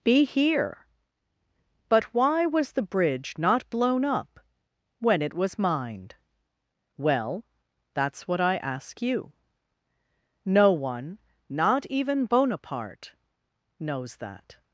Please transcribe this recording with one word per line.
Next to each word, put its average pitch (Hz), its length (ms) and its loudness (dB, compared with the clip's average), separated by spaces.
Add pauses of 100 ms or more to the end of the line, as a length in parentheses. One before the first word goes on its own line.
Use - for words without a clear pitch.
Be 262 220 6
here? 277 600 -2 (1000)
But 220 180 4
why 302 420 2
was 302 240 0
the 269 100 -2
bridge 160 560 -2
not 180 320 0
blown 254 360 0
up, 254 340 -6 (600)
when 220 200 2
it 147 140 -2
was 185 240 -2
mined?" 127 580 -4 (840)
"Well, 143 460 0 (480)
that's 139 340 -2
what 175 140 -2
I 185 160 2
ask - 460 -8
you. 240 320 -4 (1120)
No 196 260 6
one, 135 460 -4 (320)
not 175 340 0
even 269 400 -2
Bonaparte 202 880 -2 (640)
knows 135 460 -8
that." - 360 -16 (140)